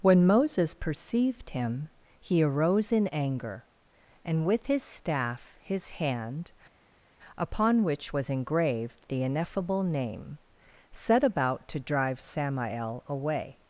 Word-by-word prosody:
When 185 -2 +8
Moses 195 - +5
perceived 235 - -1
him 125 +3 -3 0.3
he 175 -3 +2
arose 165 +9 +3
in 220 -3 +4
anger, 135 - -4 0.6
and 160 -1 0
with 220 +5 +2
his 280 0 +1
staff 130 -6 -4
his 195 -2 -4
hand, 135 +2 -4 0.9
upon 225 +1 +3
which 145 -4 -2
was 140 -2 -2
engraved 130 -3 0
the 130 -1 -2
Ineffable 175 +7 -1
Name, 140 - -4 0.5
set 240 +3 +3
about 140 - +1
to 150 - -5
drive 130 -1 0
Samael 120 -6 -4
away. 145 +2 -4
150 Hz, 120 wpm, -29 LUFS, 130-190 Hz, 0.9 s, When